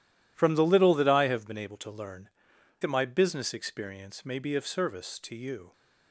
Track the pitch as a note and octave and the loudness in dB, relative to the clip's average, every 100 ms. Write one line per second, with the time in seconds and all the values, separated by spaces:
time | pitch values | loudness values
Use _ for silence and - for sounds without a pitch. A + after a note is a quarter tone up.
0 | _ _ _ - E3 D#3 D#3+ F#3+ F#3 D3+ | _ _ _ 2 2 4 6 8 6 6
1 | C#3 C#3 C#3 B2 G#2 G#2+ G2+ G#2 A2 G#2 | 4 4 4 0 -6 -10 -10 -12 -14 -12
2 | G2+ F#2 G2 _ _ _ _ _ E3 C3 | -12 -12 -20 _ _ _ _ _ -2 -2
3 | C3 B2+ F#3 D3 A#2 A2+ - - G2+ G2 | 0 2 2 0 -8 -8 -10 -10 -10 -10
4 | G2 - C3+ C3 C#3+ C#3+ - - F3 F#2+ | -16 -14 -8 -8 -4 -4 -4 -4 -4 -6
5 | - - - A#2 B2+ A#2+ F2 _ _ _ | -14 -16 -14 -12 -10 -10 -14 _ _ _
6 | _ | _